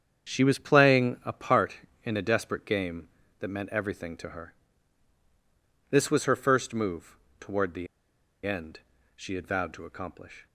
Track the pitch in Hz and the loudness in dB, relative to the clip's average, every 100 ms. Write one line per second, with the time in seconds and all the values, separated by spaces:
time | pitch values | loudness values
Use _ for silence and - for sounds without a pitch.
0 | _ _ - - 135 131 - 147 139 131 | _ _ -10 2 2 2 4 8 8 6
1 | 123 123 123 - - 123 92 - - _ | 2 -2 -10 -10 2 2 2 -6 -20 _
2 | 120 104 92 113 - 101 - 101 90 85 | -6 -4 0 -2 -2 -8 -2 -2 -2 -8
3 | 82 _ _ _ 95 98 101 110 101 92 | -14 _ _ _ -8 -8 -6 -4 -4 -8
4 | 85 82 82 82 82 _ _ _ _ _ | -10 -12 -14 -14 -18 _ _ _ _ _
5 | _ _ _ _ _ _ _ _ _ 143 | _ _ _ _ _ _ _ _ _ 0
6 | - 147 - 123 - 127 - 113 104 82 | 2 0 0 0 2 2 0 -4 -4 -4
7 | - _ _ _ - 101 95 90 87 _ | -12 _ _ _ -8 -4 -4 -6 -12 _
8 | _ _ _ _ 98 95 80 76 _ _ | _ _ _ _ -6 -6 -10 -18 _ _
9 | _ _ - 92 - 95 85 - 85 - | _ _ -10 -10 -4 -4 -4 -10 -16 -12
10 | 90 - - - _ | -12 -14 -20 -20 _